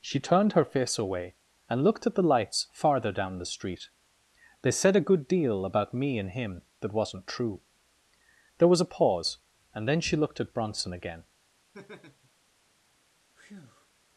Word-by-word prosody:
She 140 - -2
turned 190 +8 +4
her 165 -5 +5
face 130 -3 -1
away, 90 -5 -5 0.3
and 120 +4 0
looked 220 +3 +3
at - - -1
the 195 - +3
lights 160 - +2
farther 135 -9 +1
down 95 -1 -5
the 90 - -10
street. 90 0 -8 0.7
"They - - +3
said 190 +1 +4
a 205 - +4
good 190 -9 +3
deal 135 - +1
about 100 +3 -1
me 130 0 -2
and 95 -3 -5
him 100 -8 -7 0.2
that - - -6
wasn't 100 -3 -4
true." 115 -7 -5 1.0
There 170 - +7
was 180 0 +6
a 180 - -2
pause, - - +1 0.4
and 105 +2 -7
then 155 +4 +2
she 170 - +1
looked 150 -2 -2
at - - -6
Bronson 110 -4 -3
again. 85 -2 -11
120 Hz, 155 wpm, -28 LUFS, -, 1.0 s, There